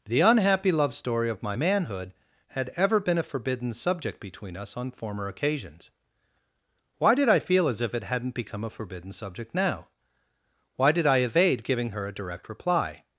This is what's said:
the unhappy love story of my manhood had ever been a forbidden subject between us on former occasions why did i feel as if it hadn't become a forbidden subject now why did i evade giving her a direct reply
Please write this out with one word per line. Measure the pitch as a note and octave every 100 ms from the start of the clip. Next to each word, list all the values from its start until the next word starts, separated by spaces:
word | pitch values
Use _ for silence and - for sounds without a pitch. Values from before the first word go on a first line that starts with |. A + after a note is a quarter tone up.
the | - A#2+
unhappy | F#3+ A#3+ G3 F#3+ F#3+
love | D#3+ C#3+
story | - B2+ A#2 A#2
of | G#2+
my | G#2+
manhood | G#2 E3 G3+ C3+ F#2+ F#2 - _ _ _
had | C3+ B2 -
ever | G3 G#3+
been | F#3+ E3+
a |
forbidden | D3+ C3 B2 B2+ A#2+
subject | A2+ F3+ F3+ A2 -
between | G2 - G2 F2
us | G2+ -
on | B2
former | - A2 G2+ G2
occasions | F#2+ D3 D3+ F#2 D#2 - _ _ _ _ _ _ _ _ _ _ _
why | E3
did | B3+ C4
i | F3
feel | - F#3 D#3+
as | G#2+
if | A#2
it | A#2+
hadn't | G#2 B2 B2
become | A#2+ A2 G#2+
a | A2
forbidden | - G2+ F#2 F2+
subject | F#2+ G2+ F2+ A#2
now | F3+ F#3+ F2 - _ _ _ _ _ _ _ _ -
why | C3+
did | E3 D3
i | C3
evade | B2 D3+ F#3 B2
giving | - A#2+ A#2
her | G2+ G2+
a |
direct | G2 F#2 F2 -
reply | G#2+ - F3 F2+ D2+ _